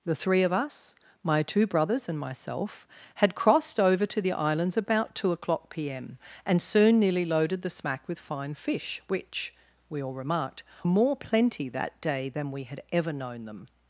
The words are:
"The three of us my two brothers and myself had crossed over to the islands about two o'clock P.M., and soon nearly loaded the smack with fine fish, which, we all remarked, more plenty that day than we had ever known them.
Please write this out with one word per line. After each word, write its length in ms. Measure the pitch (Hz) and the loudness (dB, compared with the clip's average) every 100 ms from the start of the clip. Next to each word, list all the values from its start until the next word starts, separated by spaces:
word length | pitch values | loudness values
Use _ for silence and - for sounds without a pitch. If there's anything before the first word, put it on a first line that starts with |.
"The 120 | 175 | -2
three 260 | 156 190 185 | -2 2 2
of 100 | 185 | 4
us 440 | 185 269 - - _ _ _ | 2 -2 -8 -16 _ _ _
my 200 | 170 151 | 0 2
two 240 | 151 202 214 | 2 2 2
brothers 420 | 165 160 254 - | 2 0 -2 -4
and 80 | 156 | -6
myself 720 | 135 131 - 127 202 - _ - - | -6 -10 -8 -6 -6 -10 _ -20 -20
had 200 | - 202 | 0 0
crossed 440 | - 226 294 - - | 4 4 4 2 2
over 280 | 190 185 202 | 4 4 0
to 140 | - | 0
the 100 | 185 | -2
islands 440 | - 151 151 180 | 0 0 2 0
about 380 | 196 202 220 226 | 0 0 0 0
two 180 | - 185 | -2 -2
o'clock 380 | 170 - 165 - | -2 -2 -2 -4
P.M., 480 | - 147 131 127 127 - - | -6 -6 -6 -10 -14 -18 -10
and 160 | - 175 | 0 2
soon 400 | - 214 214 226 | 4 6 6 6
nearly 240 | 196 180 | 4 2
loaded 380 | 175 160 160 185 | 0 2 2 -2
the 80 | 180 | -6
smack 380 | - 147 135 - | -6 -6 -6 -6
with 100 | 170 | -10
fine 380 | - 143 139 | -6 -6 -6
fish, 480 | 151 - 214 - - - | -6 -4 -4 -6 -12 -6
which, 460 | 190 - - - _ _ _ _ | -6 -4 -10 -10 _ _ _ _
we 100 | 151 | -6
all 140 | 135 | -6
remarked, 480 | 131 131 165 135 - - - | -6 -2 -2 -2 -8 -20 -4
more 320 | 175 185 254 262 | 2 4 4 0
plenty 500 | - 226 240 - 131 | 0 2 2 0 -6
that 300 | 131 - _ | -4 -6 _
day 300 | 165 139 135 | -4 -2 -4
than 220 | 147 143 | -6 -6
we 140 | 139 | -8
had 180 | 127 143 - | -10 -12 -2
ever 180 | 175 160 | -2 -2
known 340 | 147 127 120 | -6 -8 -10
them. 240 | 110 107 113 _ | -12 -16 -18 _